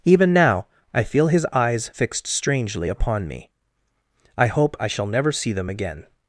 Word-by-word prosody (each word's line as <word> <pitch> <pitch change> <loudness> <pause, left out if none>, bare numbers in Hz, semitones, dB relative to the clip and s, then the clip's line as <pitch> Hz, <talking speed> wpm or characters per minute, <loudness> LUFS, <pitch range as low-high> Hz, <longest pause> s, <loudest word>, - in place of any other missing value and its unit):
Even 185 +1 +6
now 170 -3 +4 0.3
I - - +2
feel 150 +4 +2
his 170 +1 +3
eyes 120 -2 0
fixed - - -3
strangely 110 -11 -1
upon 100 -1 -3
me. 65 -5 -13 0.9
I 125 - +4
hope 150 +6 +1
I - - -2
shall 100 -1 -3
never 130 +8 +1
see 125 -6 -2
them 95 -1 -5
again." 95 -5 -8
120 Hz, 170 wpm, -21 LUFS, 100-150 Hz, 0.9 s, Even